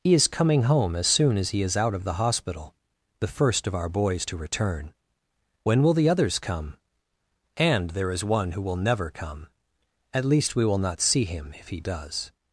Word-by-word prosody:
He 180 +1 +5
is 150 - +7
coming 155 -5 +2
home 120 - +2
as 85 +1 0
soon 145 -8 +5
as 95 0 -2
he 100 -2 -2
is 95 0 -1
out 110 +1 +1
of 95 -1 -6
the 95 -1 -4
hospital 115 +6 -3 0.5
the - - -2
first - - +1
of 105 - -4
our 85 -1 -4
boys 95 0 -1
to - - -6
return. 80 -1 -5 0.7
When 115 +5 +3
will 165 +2 +6
the 160 -1 +4
others 175 - +2
come? 75 -4 -8 0.8
"And 150 - +2
there 95 +1 -3
is 90 0 -3
one 105 -4 -1
who 100 +4 -7
will 90 -2 -4
never 95 -4 -1
come. 80 0 -12 0.7
At 130 0 0
least 145 +1 +2
we 120 -2 +2
will 100 -2 +1
not 90 -3 -3
see - - +4
him 75 -4 -10
if - - -20
he - - -9
does. - - -7
100 Hz, 205 wpm, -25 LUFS, 85-125 Hz, 0.8 s, is